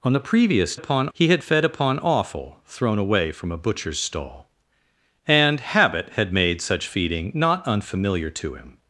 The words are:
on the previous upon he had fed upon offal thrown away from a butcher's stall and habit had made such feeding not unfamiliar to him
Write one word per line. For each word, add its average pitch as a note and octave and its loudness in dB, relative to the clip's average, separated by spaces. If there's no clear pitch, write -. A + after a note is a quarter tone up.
on B2+ 2
the C#3 2
previous F3 2
upon C3+ -2
he E3 2
had E3+ 2
fed D#3 2
upon C#3+ 0
offal D#2+ -2
thrown A2 0
away G2 0
from F2 -8
a E2+ -6
butcher's E2 -4
stall C#2 -8
and D3 4
habit A2 0
had G2 0
made F2 2
such - -2
feeding E2+ -2
not E3 0
unfamiliar F#2+ -2
to C#2+ -8
him B1 -18